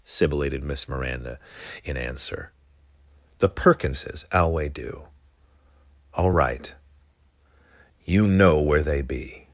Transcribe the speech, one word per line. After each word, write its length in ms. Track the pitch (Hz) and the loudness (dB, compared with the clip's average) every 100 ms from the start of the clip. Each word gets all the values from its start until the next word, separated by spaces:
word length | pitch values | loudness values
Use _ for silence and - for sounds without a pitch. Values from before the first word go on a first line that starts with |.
sibilated 580 | - - 82 71 71 67 | -4 0 0 0 -4 -4
Miss 240 | 71 71 - | -6 -6 -6
Miranda 520 | 67 64 64 60 60 - - - - | -6 -6 -8 -10 -14 -18 -20 -18 -14
in 140 | - 65 | -10 -8
answer. 540 | 62 62 - - - _ _ _ _ _ _ _ _ _ | -8 -6 -6 -8 -12 _ _ _ _ _ _ _ _ _
"The 100 | - | 0
Perkinses 760 | - 185 160 - - - - - | 4 4 4 0 -4 -6 -12 -2
alway 380 | 92 82 82 76 | 2 2 0 -4
do." 380 | 73 - - - _ _ _ _ _ _ _ _ _ _ | -8 -12 -12 -18 _ _ _ _ _ _ _ _ _ _
"All 180 | - 90 | 0 2
right. 440 | 85 65 64 - - _ _ _ _ _ _ _ _ _ _ _ _ | 4 2 -2 -12 -18 _ _ _ _ _ _ _ _ _ _ _ _
You 220 | - 95 107 | 0 4 4
know 340 | 95 95 76 | 6 6 6
where 220 | 76 76 | 4 2
they 200 | 76 71 | 2 -2
be." 460 | 65 65 78 - - | -4 -8 -10 -18 -20